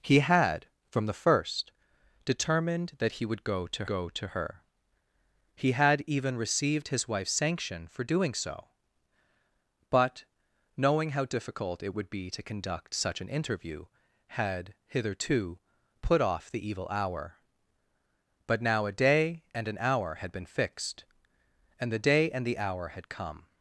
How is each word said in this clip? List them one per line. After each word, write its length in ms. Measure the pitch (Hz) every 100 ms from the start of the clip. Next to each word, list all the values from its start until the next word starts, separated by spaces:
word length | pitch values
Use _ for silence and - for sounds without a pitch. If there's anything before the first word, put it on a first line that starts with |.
He 180 | - 139
had, 460 | 139 175 113 80 - _ _
from 180 | -
the 80 | 107
first, 580 | - 170 127 - - - _ _ _ _ _
determined 680 | - 127 - 160 165 170 175 -
that 160 | 113
he 120 | -
would 180 | 110 110
go 240 | - 95 87
to 180 | -
go 240 | 104 98 87
to 180 | - 98
her. 360 | 92 80 - _ _ _ _ _ _ _ _ _
He 180 | - 135
had 300 | 120 147 147 143
even 300 | 139 131 123
received 520 | 110 - 143 151 -
his 200 | 123 -
wife's 240 | 104 95
sanction 540 | - 151 170 - 85 82
for 160 | -
doing 320 | 120 170 175
so; 360 | - - - - _ _ _ _ _ _ _ _ _ _ _ _
but, 320 | 127 127 - - _ _ _ _ -
knowing 360 | 135 156 160
how 140 | 143 135
difficult 580 | 120 - - 98 87
it 100 | 98
would 160 | 98 98
be 180 | 101 92
to 100 | -
conduct 500 | - 104 95 85 _
such 280 | - - -
an 80 | 92
interview, 560 | 143 156 104 82 76 - _ _ _ _
had, 440 | - 104 92 90 - _
hitherto, 720 | 131 110 95 - 135 90 85 _ _ _ _
put 200 | - 170
off 300 | 110 85 -
the 160 | 117 104
evil 220 | 95 90
hour. 460 | 101 98 85 85 - _ _ _ _ _ _ _ _ _ _ -
But 140 | 113
now 240 | 117 110 104
a 60 |
day 520 | 101 131 151 160 165 _
and 140 | 117 110
an 100 | 107
hour 380 | 123 131 87 78
had 160 | 92
been 140 | 95 87
fixed, 580 | - 104 - - - _ _ _ _ _ _ _ _
and 120 | 120
the 80 | 110
day 320 | 127 147 160
and 120 | 127
the 140 | 120 117
hour 300 | 101 92 87
had 200 | 95 -
come. 380 | - 85 78 - _